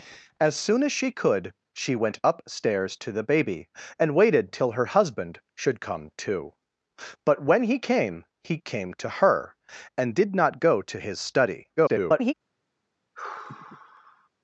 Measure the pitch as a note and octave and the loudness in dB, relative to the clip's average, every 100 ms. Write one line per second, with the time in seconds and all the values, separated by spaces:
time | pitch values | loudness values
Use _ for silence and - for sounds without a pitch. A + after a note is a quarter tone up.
0 | - - - _ D#3 D3 - A#3 C#4+ - | -20 -20 -20 _ 0 0 0 2 2 -2
1 | C4 - D3 G2+ F2+ _ _ - - A#2+ | -4 0 0 0 -2 _ _ -8 -4 0
2 | A2 - - - - - B2+ G2 F#2+ - | 0 2 0 0 -10 -4 0 0 -2 -6
3 | - G#2 G#2+ D#3 A2+ E2 - - - - | -8 -6 0 0 0 -6 -10 -20 -20 -2
4 | D#3 D3 A3+ D3 G#2 - B2+ A2+ A#2+ G3 | 0 4 4 4 0 -2 -2 0 2 4
5 | F#3 G2+ F2 E2 _ - C#3+ A#2 - E2+ | 2 -2 -8 -10 _ -4 -2 -2 -6 -8
6 | D2+ - - F#2 C#2+ _ _ _ _ - | -8 -10 -4 -4 -6 _ _ _ _ -20
7 | - - - D3 C#3+ G#3 A3+ B3+ - B3 | -18 -2 0 2 4 2 2 -2 0 0
8 | A2 E2+ - _ - D#3 - A#2 F2+ - | 0 -6 -16 _ -8 -8 -6 -8 -8 -8
9 | A2+ - F#3+ F2+ - _ _ - - - | -10 4 4 4 -2 _ _ -20 -10 -4
10 | B2 A2 G#3 F#3+ D#3 - E3 A#2 - G#2 | -2 2 2 4 2 4 2 2 -2 -10
11 | G#2+ F2+ - C3+ A#2+ - - - D#3 A2+ | -8 -8 -2 0 0 -2 -6 0 2 2
12 | F2 - A#3+ D#4 _ _ _ _ _ _ | 2 2 2 -4 _ _ _ _ _ _
13 | _ - - - - - - - - - | _ -16 -14 -14 -16 -18 -20 -20 -20 -20
14 | - _ _ _ | -20 _ _ _